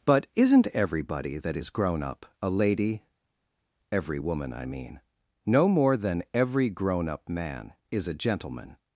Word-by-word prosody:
"But 140 -1 +5
isn't 260 +1 +8
everybody 80 -6 -2
that 75 - -5
is - - -6
grown 90 -6 -1
up, 65 -3 -8 0.2
a 95 - -1
'lady'? 105 +2 +1 0.9
every 75 -1 -2
woman, 70 -3 -4
I 60 - -9
mean?" 65 -2 -10 0.4
"No 140 - +6
more 135 -8 +5
than 95 -5 -3
every 125 +1 +2
grown 90 -3 -2
up 75 +1 -8
man 85 -7 -7 0.2
is - - -3
a - - -4
gentleman." - - -4
95 Hz, 155 wpm, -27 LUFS, 75-125 Hz, 0.9 s, isn't